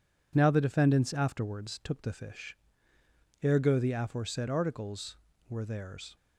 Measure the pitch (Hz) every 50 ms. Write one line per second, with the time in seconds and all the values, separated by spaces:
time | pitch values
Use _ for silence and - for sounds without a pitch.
0 | _ _ _ _ _ _ - 143 147 151 147 151 143 131 - 156 147 139 139 135
1 | 127 - - 143 143 135 - - 113 104 104 104 101 110 - - _ - 139 -
2 | - 113 - - - 104 95 - - - - _ _ _ _ _ _ _ _ _
3 | _ _ _ _ _ _ _ _ - 143 143 143 135 143 139 131 120 127 123 117
4 | 120 110 - 120 113 - - 127 120 117 135 156 175 165 - - 107 101 104 98
5 | - - - _ _ _ _ _ _ _ 120 113 110 104 110 104 98 92 98 95
6 | - - - _ _ _ _